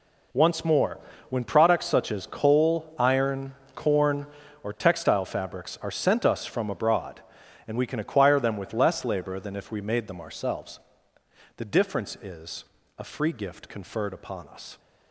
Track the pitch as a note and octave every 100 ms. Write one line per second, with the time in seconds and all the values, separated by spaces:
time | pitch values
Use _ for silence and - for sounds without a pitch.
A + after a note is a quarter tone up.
0 | _ _ _ B2 E3 - E3 D3+ G2+ E2+
1 | - - - C3 A#2+ D3 F3 F3 - C3+
2 | - G#2 - - C#3+ D3 D#3+ E3 D#3+ -
3 | B2 C3 C3+ C3+ C3+ C3+ - - D3+ D3
4 | D3 C#3+ C#3+ - - - G#2 - E3 E3+
5 | - G2+ F#2+ - F#2 F#2 F2 - G#2 -
6 | - A#3 B2+ G2 - B2 G#2+ G2+ A2+ G#2+
7 | C#2 - - - - - - A2+ B2 A#2
8 | G#2 C#3+ C#3 C#3+ A#2+ G#2+ F#2+ A2 C#3+ E3+
9 | B2 G2 F2+ F#2+ G2 G2 - G#2+ G2+ A#2
10 | G#2 F#2 D#2+ - B2+ E2 - - _ _
11 | _ _ _ _ - - A2 D#3 G3+ C3+
12 | G#2 - G2+ E2 E2 - - _ _ -
13 | - - D#3 A#2+ G2 - - G#2 F#2 A2+
14 | G2+ F#2 - F#2+ D#2 - - - _ _
15 | _